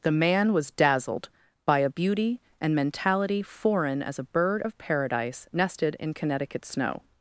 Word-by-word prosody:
The 160 Hz, -, +3 dB
man 180 Hz, +7 st, +4 dB
was 155 Hz, -8 st, +1 dB
dazzled 140 Hz, -5 st, +2 dB, 0.3 s
by 145 Hz, -2 st, +5 dB
a 140 Hz, 0 st, +3 dB
beauty 205 Hz, -, 0 dB, 0.2 s
and 155 Hz, 0 st, +1 dB
mentality 190 Hz, +8 st, +1 dB
foreign 175 Hz, -11 st, 0 dB
as 140 Hz, 0 st, -6 dB
a 135 Hz, -, -6 dB
bird 175 Hz, +10 st, +1 dB
of 220 Hz, 0 st, -5 dB
paradise 125 Hz, -5 st, -2 dB
nested 170 Hz, -3 st, 0 dB
in 155 Hz, 0 st, -4 dB
Connecticut 140 Hz, -2 st, -4 dB
snow. -, -, -3 dB
155 Hz, 160 wpm, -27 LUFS, 140-195 Hz, 0.3 s, by